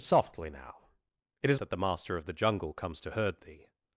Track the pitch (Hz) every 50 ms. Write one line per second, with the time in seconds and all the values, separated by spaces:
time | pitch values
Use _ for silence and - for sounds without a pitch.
0 | - - 185 147 - - - - 82 78 71 67 65 - - - _ _ _ _
1 | _ _ _ _ _ _ _ _ - 139 143 127 104 - - 90 95 95 90 -
2 | - - 95 85 76 92 85 - 110 110 107 92 82 78 76 - - 90 78 -
3 | - - - 113 107 98 90 _ - 80 78 76 - _ _ _ _ _ _